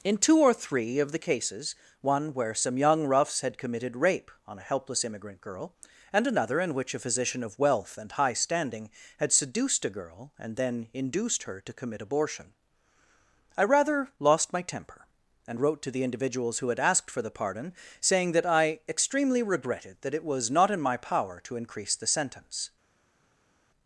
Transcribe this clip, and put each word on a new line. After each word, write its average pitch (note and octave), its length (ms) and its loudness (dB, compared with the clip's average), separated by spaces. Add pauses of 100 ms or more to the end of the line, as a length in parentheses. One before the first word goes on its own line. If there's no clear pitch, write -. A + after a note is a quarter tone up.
In G#3 140 2
two D#4+ 220 6
or C4+ 140 8
three B2 440 -2
of C#3+ 140 0
the D#3 80 -4
cases B2+ 560 -4 (260)
one C#3+ 320 0
where A2+ 220 -2
some B2+ 220 -2
young D3+ 280 4
roughs C#3 360 4
had C3 180 -4
committed A#2+ 380 -6
rape E3+ 340 0 (160)
on G#2 100 -12
a F#2 100 -16
helpless C3+ 360 -2
immigrant G#2 380 -10
girl, G#2+ 340 -10 (360)
and G#3+ 140 2
another D3+ 340 0
in F3+ 140 -2
which C3 220 -4
a B2 40 -6
physician B2 440 -2
of G#2+ 160 -10
wealth C3 400 2
and G#2+ 140 -14
high C3+ 200 2
standing A2+ 560 -4 (300)
had D3+ 120 0
seduced G#3+ 540 0
a A#2 60 -2
girl F#2+ 480 -14
and A2 160 -8
then A#2+ 380 -4
induced C3+ 500 -4
her G2 180 -10
to - 120 -14
commit A2 280 -10
abortion C#3+ 520 -4 (1040)
I F#3 80 4
rather C#4+ 440 2 (120)
lost D3 320 4
my F3+ 100 -2
temper, - 460 -12 (360)
and A#2 140 -8
wrote C#3+ 240 2
to C#3 80 -6
the C3 140 0
individuals A#2+ 540 -2
who B2+ 100 -2
had A#2 100 0
asked E3+ 320 2
for B2+ 100 -4
the A2 100 -6
pardon, A2 420 -6 (260)
saying F3+ 320 2
that E3 140 4
I D#3+ 420 2
extremely C4 560 2
regretted B2+ 600 -2
that C#3 120 -2
it D#3 80 -2
was C3 260 -2
not F3 220 6
in G3+ 80 0
my C3 160 0
power G#2 460 -2
to - 160 -10
increase A2+ 400 -6
the A2 100 -8
sentence. - 640 -4 (1160)